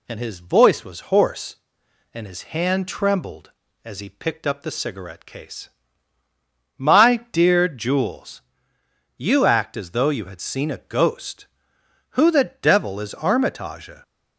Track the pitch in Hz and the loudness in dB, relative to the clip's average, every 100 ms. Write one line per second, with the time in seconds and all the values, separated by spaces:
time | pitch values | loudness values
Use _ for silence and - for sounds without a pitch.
0 | - 110 117 92 87 185 240 - 98 85 | -10 -8 -6 -8 0 6 6 4 -8 -16
1 | - 202 156 - - - _ _ _ _ | 0 2 2 -2 -14 -16 _ _ _ _
2 | _ 113 104 90 - 160 180 190 185 - | _ -12 -10 -12 -8 -4 -2 -2 -4 -2
3 | 202 196 101 80 - _ _ _ 113 98 | 0 0 -4 -12 -18 _ _ _ -12 -10
4 | 98 _ 165 160 147 139 160 - 120 95 | -12 _ -6 -4 -6 -6 -8 -8 -8 -8
5 | 90 85 - 92 80 - - _ _ _ | -12 -14 -16 -18 -16 -18 -20 _ _ _
6 | _ _ _ _ _ _ _ _ 135 180 | _ _ _ _ _ _ _ _ 4 6
7 | 240 233 240 160 175 175 175 135 110 139 | 6 4 -2 2 4 4 0 -2 -2 0
8 | 107 76 - - _ _ _ _ _ _ | 0 -6 -18 -20 _ _ _ _ _ _
9 | _ _ 143 277 185 113 104 113 87 110 | _ _ 0 2 4 2 0 -10 -6 0
10 | 143 139 98 98 - 131 151 127 _ 117 | 0 -2 -6 -12 -8 -4 -4 -6 _ 2
11 | 165 - - - - _ _ _ _ _ | 2 0 -14 -16 -20 _ _ _ _ _
12 | _ - 320 311 202 _ 147 190 117 98 | _ 2 4 4 0 _ 2 2 0 -6
13 | 104 - 160 247 262 - 87 80 80 76 | -8 -4 0 0 -2 -4 -10 -10 -16 -20
14 | _ _ _ | _ _ _